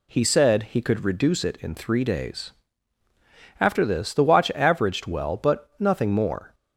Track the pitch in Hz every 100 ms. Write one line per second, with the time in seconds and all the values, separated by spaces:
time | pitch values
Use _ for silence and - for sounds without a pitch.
0 | _ 127 113 170 139 107 110 120 - -
1 | 98 92 143 175 87 - 90 82 - 117
2 | 123 80 65 - - _ _ _ _ _
3 | _ _ _ _ - _ 196 - 95 82
4 | - - 143 170 - - 143 170 101 -
5 | - 82 73 92 147 147 - _ 202 185
6 | 107 101 101 58 - _ _